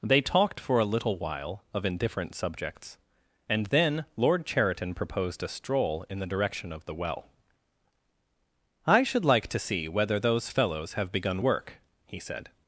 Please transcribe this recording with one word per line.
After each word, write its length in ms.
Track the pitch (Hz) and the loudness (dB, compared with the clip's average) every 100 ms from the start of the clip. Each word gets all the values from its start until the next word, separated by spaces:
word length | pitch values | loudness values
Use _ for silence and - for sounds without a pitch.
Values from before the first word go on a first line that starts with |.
They 180 | 107 135 | 6 4
talked 380 | 135 185 202 - | 6 4 4 0
for 200 | - 123 | 2 2
a 60 | |
little 320 | 107 113 117 92 | 4 2 0 -2
while 460 | 82 71 73 98 _ | -4 -4 -6 -8 _
of 120 | 101 | -2
indifferent 480 | 95 90 - - 87 | -2 0 -2 -2 -6
subjects, 640 | - 90 80 78 - - - _ _ _ _ - | -4 -6 -4 -8 -8 -18 -20 _ _ _ _ -4
and 200 | 110 101 | -2 2
then 380 | 143 165 151 - - | 2 2 -2 -6 0
Lord 280 | 123 175 | 2 2
Cheriton 480 | - 135 101 90 90 | 0 2 2 0 -4
proposed 500 | 90 104 - 90 - | -4 -4 -2 -2 -4
a 40 | 90 | -8
stroll 580 | - - 135 95 78 - | -8 -2 0 0 -2 -6
in 100 | 98 | -6
the 60 | |
direction 460 | 95 95 101 - 87 | -2 0 0 -2 -10
of 140 | 80 | -10
the 100 | - | -8
well. 320 | 80 85 71 - _ _ _ _ _ _ _ _ _ _ _ _ _ _ _ - | -4 -4 -4 -10 _ _ _ _ _ _ _ _ _ _ _ _ _ _ _ 4
"I 160 | 214 | 4
should 220 | 262 240 | 4 2
like 220 | 160 120 - | 4 4 2
to 120 | 110 | -4
see 280 | - 95 80 | -2 -4 0
whether 320 | 95 104 104 | 0 2 2
those 300 | 117 117 - | 2 0 0
fellows 440 | - 110 78 82 | 0 0 0 -4
have 180 | - 92 | -4 -2
begun 320 | 95 95 92 | -2 0 0
work," 400 | 127 101 - - _ _ | 0 0 -4 -20 _ _
he 140 | _ 95 | _ -14
said. 300 | - - - _ | -10 -10 -12 _